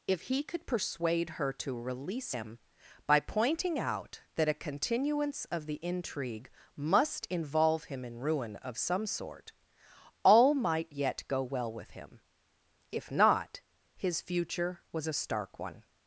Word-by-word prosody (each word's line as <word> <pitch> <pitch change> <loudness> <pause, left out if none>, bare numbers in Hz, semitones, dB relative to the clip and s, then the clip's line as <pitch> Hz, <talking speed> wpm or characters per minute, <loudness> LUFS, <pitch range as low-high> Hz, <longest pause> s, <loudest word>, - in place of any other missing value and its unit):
If 190 -3 +1
he 265 +3 -1
could 340 +2 -7
persuade 170 -7 0
her 140 -4 -2
to 130 -3 -4
release 130 - -4
him, 115 -1 -6 0.5
by 150 0 +8
pointing 300 - 0
out - - -4
that 160 -1 +2
a - - +4
continuance 270 - -1
of 165 -3 -5
the 150 -1 -4
intrigue 140 -9 -4 0.3
must 160 - +3
involve 160 -1 +2
him 135 -3 -7
in 120 -1 -9
ruin 130 -7 -2
of 125 -3 -9
some 190 +5 0
sort, - - -6 0.7
all 235 +9 +10
might 165 - 0
yet 140 -2 -2
go 135 -1 0
well 125 -3 -3
with 115 - -11
him. - - -15 0.7
If - - -6
not - - +4 0.3
his 180 -3 -1
future 175 0 -2
was 160 -1 -3
a 160 - -1
stark 105 -8 -3
one. - - -9
160 Hz, 150 wpm, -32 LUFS, 135-190 Hz, 0.7 s, all